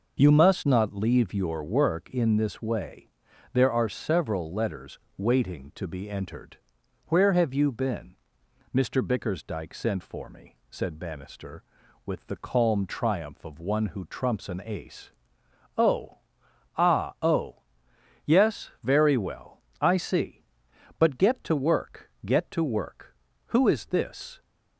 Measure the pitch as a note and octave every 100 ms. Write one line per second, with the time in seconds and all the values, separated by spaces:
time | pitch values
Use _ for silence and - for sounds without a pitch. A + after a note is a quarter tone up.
0 | _ - C#3+ D3 F3+ F#3 C#3+ B2 A2 G2+
1 | A2 B2 A2 G2+ F2 D#2+ D#2 A2+ C3+ E2
2 | - B2+ A2+ G#2+ G#2+ - A2 A2+ D#2+ -
3 | _ _ _ - - B2 B2+ A#2 A2+ -
4 | - E3+ B2 G2 D#2+ F#2+ A2 C#2+ C2+ -
5 | _ - G2+ C3 F#2+ D#2+ C2+ - F2+ F#2
6 | G2+ G2+ G2 C2+ - - _ _ _ _
7 | _ E3+ G3+ F3+ D#3+ C3+ D3 A#2+ C3 F2+
8 | - - _ _ _ _ _ B2+ C3 C3
9 | F#2 B2+ A2+ F2+ - D#2+ D#2+ - A#2 G2
10 | - D#2 B1 A1+ - _ _ - F#2+ D#2
11 | E2+ D2+ C#2 - C#2+ E2 _ _ _ _
12 | - F#2 - G2+ - B2+ A#2 G2+ F#2+ -
13 | A#2 F#2+ D2+ - E2 D#2 F2 G#2+ G#2+ G2+
14 | F2 - B2+ A2 - F#2 G#2 G2 - -
15 | - _ _ _ _ _ _ - A3+ G#2
16 | - - _ _ _ _ _ - F3 C#3
17 | D2+ - E3 C#3+ C#2 - _ _ _ _
18 | _ _ - E3 A3 - - _ A#2 C#3+
19 | D3+ C3 F2+ B1+ - - _ _ D#3 F#3
20 | - F3 G#2 - _ _ _ _ - -
21 | D#3+ C3 G3+ B3+ - D3+ C#3 D#3 - -
22 | - _ - C#3 - - D#3 G#2+ E2 _
23 | - _ _ _ _ A#3+ B3+ C#3 - F3+
24 | D#2+ - - - _ _ _